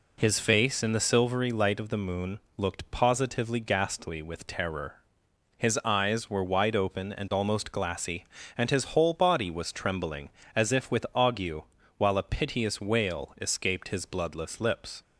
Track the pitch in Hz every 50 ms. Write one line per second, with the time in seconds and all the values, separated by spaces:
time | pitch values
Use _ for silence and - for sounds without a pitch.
0 | _ _ _ - - 110 101 - - - 110 104 117 135 - - - 110 110 110
1 | - - - 120 120 120 123 127 127 123 117 107 104 101 104 104 110 104 110 107
2 | 98 92 90 90 90 92 101 104 _ _ _ - 98 95 - - - - - -
3 | 123 123 127 120 135 120 - - 117 113 120 120 113 - 104 95 98 95 - -
4 | - - 82 80 78 82 82 - - - - - 90 85 78 73 71 69 - -
5 | _ _ _ _ _ _ _ _ _ _ _ _ - 113 107 - - 113 104 101
6 | 98 101 110 113 - - 107 98 92 90 95 92 104 110 110 104 95 95 - 95
7 | 95 101 101 - 101 95 101 98 101 104 107 104 - - - 101 95 87 87 -
8 | - - 85 87 - _ - - - - - - 120 120 143 135 - - - 156
9 | 160 170 165 - 185 180 175 143 107 87 80 82 82 - - - - 101 92 92
10 | 87 80 76 71 71 - _ - - - - 113 110 110 131 131 - - 123 113
11 | - - _ 123 127 123 120 104 92 85 78 78 - _ _ _ _ _ _ _
12 | 104 101 98 98 92 - - - 113 - - 120 113 104 - - 104 98 113 117
13 | 107 92 85 73 67 - - - - - - - - 95 92 90 - - - 92
14 | - - - 90 85 82 76 82 80 - - - 110 117 87 - - - - -
15 | _ _ _